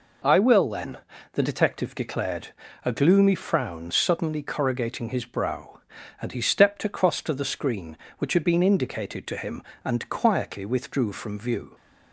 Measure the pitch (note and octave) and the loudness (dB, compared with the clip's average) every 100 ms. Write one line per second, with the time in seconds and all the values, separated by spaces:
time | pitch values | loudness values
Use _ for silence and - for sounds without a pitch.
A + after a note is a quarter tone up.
0 | _ _ C3+ E3+ A#3 A3 C#3 F#2+ C3+ C3 | _ _ 2 4 6 6 4 -2 -6 -10
1 | _ - - - C3 C3 D3+ - A#2+ - | _ -20 -6 -2 -2 2 0 2 -6 -4
2 | A#2 A#2+ F#2+ F2 - _ - - - A2 | -6 -4 -4 -6 -8 _ -20 -6 -4 2
3 | D3 G3 G3 F#3 - D3+ A2+ E2 E2+ - | 6 6 6 4 0 0 0 -6 -4 -2
4 | - E3+ D#3+ D#3 D3 - C3+ B2+ A#2 - | 0 0 0 -4 -4 0 0 0 -4 -4
5 | A#2 B2+ - A#2+ F2+ D2+ D#2 - _ - | -4 -4 -4 -2 -2 -4 -10 -20 _ -20
6 | - - G#2 A#2+ A#2 - G3+ - G3+ - | -20 -10 -8 -4 -4 4 4 4 -8 2
7 | F3+ - - C3+ C#3 - C#3+ G#2+ E2 D#2+ | 0 2 -4 -4 -4 -2 -2 -2 -8 -14
8 | - - B2+ F3 D3+ E3+ F#3 F#3+ B2 - | -20 -8 0 0 2 2 4 2 0 -4
9 | G2+ - - G2+ G#2 D#2 - - A#2 A#2+ | -6 -8 -8 -8 -6 -8 -12 -10 -4 -2
10 | - - A3+ E3 G2 - G2+ B2 - C#3+ | -4 2 2 2 -4 -8 -4 -4 -2 -2
11 | A2 G2 A2 G2+ A#2 A2 - - _ _ | -2 -4 -8 -6 -4 -4 -6 -20 _ _
12 | _ | _